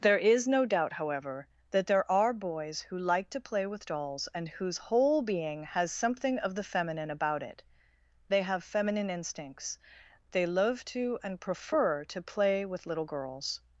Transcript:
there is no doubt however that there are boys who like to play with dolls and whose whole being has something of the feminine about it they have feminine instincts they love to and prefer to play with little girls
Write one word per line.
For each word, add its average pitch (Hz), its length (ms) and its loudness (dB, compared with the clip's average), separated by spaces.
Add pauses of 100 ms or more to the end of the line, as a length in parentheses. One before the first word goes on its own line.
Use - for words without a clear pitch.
there 208 160 6
is 233 300 6
no 262 180 4
doubt 175 280 2
however 139 540 -4 (220)
that 190 160 4
there 196 260 4
are 214 220 6
boys 160 480 -4
who - 160 -8
like 180 320 2
to 277 100 -6
play 202 280 -2
with 202 180 -8
dolls 143 480 -4
and 170 160 -4
whose 180 400 -6
whole 277 320 6
being 185 420 -2
has 175 280 0
something 247 480 -2
of 190 160 -4
the 208 80 -4
feminine 160 480 -2
about 151 320 -2
it - 180 -12 (640)
they 196 140 4
have 185 220 -2
feminine 208 480 0
instincts 160 680 -8 (540)
they 180 160 2
love 202 380 0
to 247 360 -2
and 190 180 -8
prefer 180 680 0
to - 160 -8
play 196 440 2
with 185 220 -8
little 160 180 -2
girls 135 560 -6 (200)